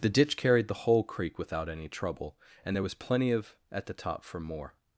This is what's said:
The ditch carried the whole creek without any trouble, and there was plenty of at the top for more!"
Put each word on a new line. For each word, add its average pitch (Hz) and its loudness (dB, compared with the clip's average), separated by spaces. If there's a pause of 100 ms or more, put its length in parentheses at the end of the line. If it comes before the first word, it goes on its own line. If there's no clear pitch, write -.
The 110 2
ditch 143 4
carried 120 4
the - -4
whole 113 6
creek - -6
without 80 -4
any 80 -8
trouble, 76 -6 (300)
and 95 -2
there 98 0
was 95 -4
plenty 127 0
of 110 -4 (140)
at 98 -6
the - -10
top - -6
for - -12
more!" 80 -8 (200)